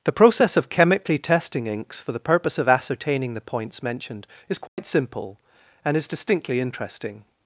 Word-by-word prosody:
The - - +2
process 230 +1 +6
of - - +1
chemically 170 -3 +4
testing 165 -6 0
inks 105 +1 -7
for - - -7
the 115 - -6
purpose 170 +5 +1
of 150 -4 -1
ascertaining 130 0 +1
the 110 - -8
points 115 +1 -8
mentioned 120 -4 -7 0.2
is - - -2
quite - - -13
simple, 95 +2 -3 0.5
and 145 0 +1
is 155 -2 0
distinctly 155 - -1
interesting. 110 -4 -7
135 Hz, 170 wpm, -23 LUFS, 120-165 Hz, 0.5 s, process